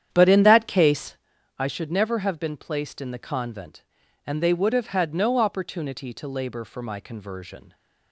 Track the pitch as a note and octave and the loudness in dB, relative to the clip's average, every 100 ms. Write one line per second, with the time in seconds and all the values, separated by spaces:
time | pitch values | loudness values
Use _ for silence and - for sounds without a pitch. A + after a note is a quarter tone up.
0 | _ - F3+ G3+ G3+ A3+ - F#3+ D#3 D3 | _ 4 6 8 8 6 4 4 4 4
1 | - - _ _ _ - C#3 - D#3 F3+ | -4 -18 _ _ _ -6 -6 -4 -4 -2
2 | G#3+ A#3 G3 E3 D#3+ D3 - D3+ D3 - | 0 0 -2 -4 -6 -8 -6 -6 -6 -8
3 | B2+ B2 - C#3 A#2+ G#2 E2+ - _ _ | -10 -10 -6 -4 -4 -8 -14 -18 _ _
4 | _ _ - D3+ E3+ F3 G3+ B3 G#3+ G3 | _ _ -8 0 0 2 0 0 -2 -2
5 | E3 D#3+ A3 B3+ G#3+ - F3+ F3+ C#3+ C3 | -2 0 0 2 0 -2 -8 -6 -6 -8
6 | C3 A#2 C#3+ C3+ B2+ A#2 A2+ B2+ A#2+ G2+ | -10 -10 -8 -6 -6 -6 -10 -10 -8 -8
7 | - A2+ G2 F#2 F2+ C#2+ F#2 _ _ _ | -10 -12 -10 -10 -12 -16 -18 _ _ _
8 | _ | _